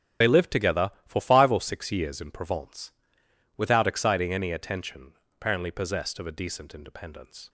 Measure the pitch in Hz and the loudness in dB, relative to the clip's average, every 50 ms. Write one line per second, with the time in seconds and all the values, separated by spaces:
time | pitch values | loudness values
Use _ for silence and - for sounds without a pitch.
0 | _ _ _ _ 117 117 131 175 175 _ - 120 101 90 80 85 90 101 - _ | _ _ _ _ 4 6 6 6 4 _ -2 0 2 2 2 2 0 -2 -4 _
1 | _ _ - 104 - - 127 131 139 131 117 98 - - 101 - - - 104 95 | _ _ -4 -4 4 6 8 8 8 8 4 0 0 -4 -8 -8 -8 -4 -2 -2
2 | 80 73 71 - 78 76 - - 87 82 92 80 67 _ - - - - _ _ | -2 -4 -6 -10 -12 -14 -10 -12 -6 -4 -4 -6 -6 _ -16 -18 -18 -18 _ _
3 | _ _ _ _ _ _ _ _ _ _ _ - 107 - 123 113 110 95 - - | _ _ _ _ _ _ _ _ _ _ _ -8 0 4 4 4 4 2 -2 0
4 | - 113 101 90 90 87 90 95 98 87 82 80 - - 101 92 - - - 67 | 2 2 2 2 0 -2 -2 -2 -2 -4 -4 -6 -6 -6 -8 -6 -6 -10 -14 -14
5 | 65 69 _ _ _ _ _ _ - 110 104 90 90 87 - - 95 82 101 85 | -20 -20 _ _ _ _ _ _ -4 -2 -2 -2 -4 -6 -6 -6 -4 -4 -4 -6
6 | 76 - - - 90 82 78 - 92 85 - - 76 76 - 73 73 - _ - | -6 -8 -10 -8 -10 -10 -8 -6 -8 -8 -8 -12 -14 -16 -16 -16 -18 -16 _ -14
7 | 87 80 78 - - _ - - - - | -14 -14 -14 -16 -18 _ -20 -20 -20 -18